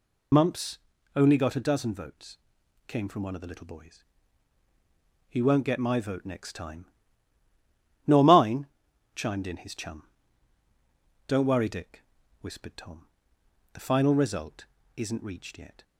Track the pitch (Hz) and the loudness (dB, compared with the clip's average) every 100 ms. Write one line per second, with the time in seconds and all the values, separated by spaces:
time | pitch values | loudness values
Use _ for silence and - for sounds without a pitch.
0 | _ _ _ 147 175 - - - _ _ | _ _ _ 4 4 -2 -12 -12 _ _
1 | _ 143 139 143 131 - 120 139 117 95 | _ 4 6 6 2 0 -2 -2 -4 -6
2 | 78 _ - - _ _ _ _ - 120 | -12 _ -20 -20 _ _ _ _ -10 -8
3 | 101 107 95 90 87 85 85 80 78 - | -6 -6 -8 -8 -12 -16 -16 -18 -18 -20
4 | _ _ _ _ _ _ _ _ _ _ | _ _ _ _ _ _ _ _ _ _
5 | _ _ _ 127 123 143 131 123 120 123 | _ _ _ 0 2 2 0 -2 -2 -2
6 | 104 90 98 87 - - 82 82 90 _ | -4 -10 -10 -12 -14 -14 -14 -14 -20 _
7 | _ _ _ _ _ _ _ _ _ _ | _ _ _ _ _ _ _ _ _ _
8 | - 147 143 175 110 127 143 _ _ _ | 4 6 10 8 6 -2 -6 _ _ _
9 | _ - 113 101 95 85 - - 90 78 | _ -8 -6 -4 -6 -10 -12 -14 -14 -14
10 | - _ _ _ _ _ _ _ _ _ | -20 _ _ _ _ _ _ _ _ _
11 | _ _ - 135 135 127 110 92 - - | _ _ -2 0 2 2 0 -4 -12 -20
12 | _ _ _ _ 87 - 87 - - 80 | _ _ _ _ -14 -14 -18 -18 -20 -20
13 | _ _ _ _ _ _ _ - - 135 | _ _ _ _ _ _ _ -18 0 2
14 | 139 143 131 95 78 - - _ _ - | 4 4 2 -2 -8 -16 -20 _ _ -10
15 | 107 113 107 90 - - 78 - _ | -6 -6 -8 -12 -16 -18 -20 -20 _